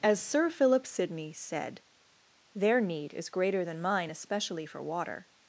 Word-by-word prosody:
As 210 -1 +6
Sir 290 +11 +3
Philip 260 -5 +5
Sidney 160 -3 -3
said, - - -6 0.7
their 215 +5 +5
need 160 -8 -3
is 165 - -7
greater 185 0 +1
than 165 -1 -7
mine 185 -2 +1
especially 180 0 -4
for 150 - -11
water. 165 +2 -5
185 Hz, 155 wpm, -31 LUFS, 165-210 Hz, 0.7 s, As